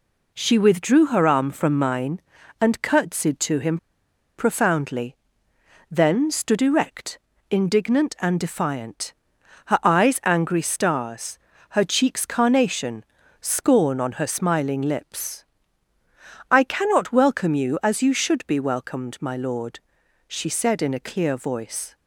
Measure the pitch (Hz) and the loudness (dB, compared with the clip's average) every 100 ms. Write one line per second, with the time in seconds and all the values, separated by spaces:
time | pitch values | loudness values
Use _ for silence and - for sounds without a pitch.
0 | _ _ _ - - 233 208 180 - 277 | _ _ _ -10 0 4 4 4 4 4
1 | 294 233 160 139 135 - 156 143 135 127 | 4 4 4 2 0 -2 0 2 0 -2
2 | 131 175 _ _ - _ 226 226 - 302 | -4 -6 _ _ -20 _ 0 0 0 0
3 | 175 - 156 139 - 147 156 165 _ _ | 0 -2 -2 -2 -2 -2 0 -4 _ _
4 | _ _ _ - 233 - 214 160 139 123 | _ _ _ -4 -2 2 2 2 -2 -6
5 | 120 _ _ _ _ _ _ _ _ 165 | -8 _ _ _ _ _ _ _ _ 2
6 | 156 196 302 - - 214 269 294 - - | 4 4 0 -2 -2 0 2 2 -2 -8
7 | - - _ _ _ 196 190 214 208 254 | -16 -18 _ _ _ -2 2 0 2 0
8 | 302 - 180 180 170 - 160 135 113 - | 0 -4 -2 -2 -4 -4 -4 -4 -10 -12
9 | - _ _ _ _ - - 214 190 170 | -14 _ _ _ _ -20 -2 2 4 4
10 | 240 262 - 170 165 175 - - 190 143 | 4 2 0 0 2 -2 -2 -2 0 0
11 | 117 117 - - _ _ _ 208 190 - | -6 -12 -14 -16 _ _ _ -2 0 0
12 | 262 - - - 240 262 247 - 123 113 | 0 -2 -6 0 2 4 2 -2 -8 -10
13 | - _ _ _ - - - 247 151 131 | -16 _ _ _ -6 -2 4 4 4 0
14 | 127 120 151 - 180 165 139 139 143 147 | -4 -2 -6 -2 0 0 0 -2 -2 -4
15 | _ - - - _ _ _ _ _ _ | _ -12 -12 -14 _ _ _ _ _ _
16 | _ _ - - - 262 262 - 403 381 | _ _ -20 -20 2 2 2 -2 0 0
17 | 175 240 277 - 175 147 127 151 214 214 | 2 2 2 2 -2 0 -2 -2 -2 0
18 | 262 262 - 320 - 147 135 127 - 131 | 0 0 -2 -4 -2 -2 0 -4 -6 -8
19 | 127 - 143 127 127 120 117 - _ _ | -8 -8 -8 -6 -6 -6 -8 -12 _ _
20 | _ _ _ - 165 - 233 208 147 131 | _ _ _ -8 -6 -2 -2 0 -2 -4
21 | - - 165 127 143 120 113 - - _ | -6 -4 -2 -2 -4 -6 -8 -12 -12 _